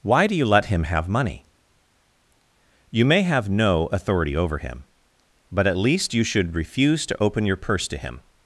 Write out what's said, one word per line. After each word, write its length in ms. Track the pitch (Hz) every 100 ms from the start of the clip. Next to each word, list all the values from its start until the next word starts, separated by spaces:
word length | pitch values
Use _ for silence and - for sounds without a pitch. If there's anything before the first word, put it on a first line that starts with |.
Why 220 | 98 131 208
do 80 |
you 100 | 180
let 200 | 120 104
him 180 | - 90
have 240 | 80 80 85
money? 380 | 113 120 - _ _ _ _ _ _ _ _ _ _ _ _ _ _ _
You 160 | 110
may 160 | 127 180
have 280 | 180 139 101
no 380 | 101 110 82 82
authority 480 | 92 - 92 76
over 220 | 73 87 73
him; 260 | 62 62 - _ _ _ _ _ _
but 160 | - 98
at 100 | 90
least 360 | 113 185 -
you 100 | 117
should 320 | 107 110 87
refuse 500 | 82 80 - 139 156
to 180 | - -
open 220 | 104 110
your 100 | 104
purse 320 | 95 - 98 -
to 80 | -
him. 240 | 67 62 _ _